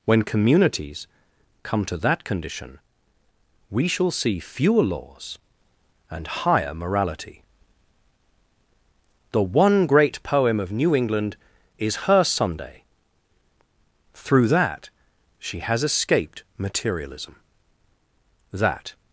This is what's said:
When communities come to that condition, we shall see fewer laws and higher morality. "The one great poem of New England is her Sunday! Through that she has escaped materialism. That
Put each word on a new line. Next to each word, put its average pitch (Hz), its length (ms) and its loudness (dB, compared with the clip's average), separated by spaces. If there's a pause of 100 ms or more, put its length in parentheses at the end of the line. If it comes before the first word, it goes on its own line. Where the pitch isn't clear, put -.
When 110 180 4
communities 110 840 0 (540)
come 104 240 -2
to 90 120 -6
that 117 280 -2
condition, 76 560 -8 (920)
we 131 200 -2
shall 180 240 -2
see 98 260 -4
fewer 190 440 0
laws 73 560 -6 (680)
and 82 180 -10
higher 95 460 0
morality. 87 720 -4 (1900)
"The 107 100 2
one 175 440 4
great 143 360 4
poem 120 380 2
of 92 100 -6
New 143 240 0
England 107 400 0 (440)
is - 280 -4
her 190 160 6
Sunday! 78 600 -4 (1300)
Through 127 340 4
that 107 420 0 (480)
she - 220 -10
has 117 240 -2
escaped - 600 -2 (120)
materialism. 80 840 -6 (1120)
That 95 420 -2 (180)